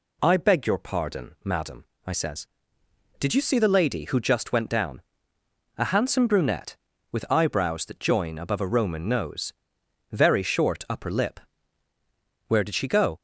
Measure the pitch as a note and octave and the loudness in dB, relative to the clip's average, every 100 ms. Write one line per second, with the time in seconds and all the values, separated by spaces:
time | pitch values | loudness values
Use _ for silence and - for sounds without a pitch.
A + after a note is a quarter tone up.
0 | _ _ D#3+ F3+ G#3 E3+ A2+ F#2+ - F#2 | _ _ 2 4 4 2 2 -2 0 -2
1 | D2+ C2+ A#1+ - G2 E2+ D#2 B1 - _ | -2 -6 -12 -8 -2 -2 -4 -12 -20 _
2 | - F2+ D#2+ D2 - _ _ _ _ _ | -8 -6 -6 -8 -16 _ _ _ _ _
3 | _ _ C#3+ B3+ - B3 G#3+ F#3+ D#3+ E2 | _ _ 0 0 0 2 4 4 2 -2
4 | D2+ B2+ A2 A#2+ - A#2+ A2+ A2+ E2+ C2+ | -2 -2 0 -2 0 -2 0 -2 -2 -8
5 | _ _ _ _ _ _ _ - A2+ G3 | _ _ _ _ _ _ _ -4 0 0
6 | B3 - A#3+ G3+ C#3 F2 - - _ _ | 2 2 4 4 2 -2 -6 -18 _ _
7 | _ A#2 - D3 D#3+ G2+ F2 E2 - - | _ -6 0 2 2 2 0 -2 -8 -4
8 | - A2+ E2 D#2 F2+ G2 F#2+ A#2 G2+ D#2+ | 0 0 0 -6 -4 -2 2 2 0 -2
9 | E2+ A#2+ D#2+ - - _ _ _ _ _ | -2 -2 -2 -8 -12 _ _ _ _ _
10 | _ G#2+ E3 A#2 F#2+ - C3+ E2 - A2+ | _ 2 4 4 0 0 0 0 -6 -6
11 | F2+ G#2 G#2+ - - _ _ _ _ _ | -2 -2 -2 -6 -20 _ _ _ _ _
12 | _ _ _ _ _ A2 G2+ - C3 G#3 | _ _ _ _ _ 0 0 -4 0 0
13 | C#3+ D#2+ | 0 -2